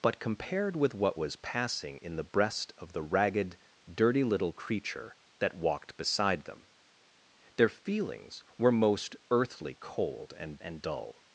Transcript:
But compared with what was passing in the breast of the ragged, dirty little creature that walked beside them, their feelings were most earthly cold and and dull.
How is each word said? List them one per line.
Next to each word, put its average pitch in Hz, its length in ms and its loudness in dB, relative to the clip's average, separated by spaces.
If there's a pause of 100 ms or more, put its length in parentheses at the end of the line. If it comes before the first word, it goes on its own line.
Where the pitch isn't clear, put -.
But 113 180 2
compared 185 560 -2
with 143 200 2
what 98 240 2
was 76 200 -4
passing 78 600 -4
in 82 200 -8
the 80 60 -4
breast 101 560 0
of 85 140 -14
the 82 100 -4
ragged, 95 540 0 (360)
dirty 120 300 4
little 98 300 2
creature - 640 -6 (220)
that 95 180 0
walked 82 400 0
beside 98 480 0
them, - 220 -16 (880)
their 113 120 8
feelings 143 760 -6 (140)
were 120 140 6
most 107 460 4 (140)
earthly 120 500 0
cold 67 560 -4
and 78 240 -8
and 82 200 -10
dull. 64 420 -8 (120)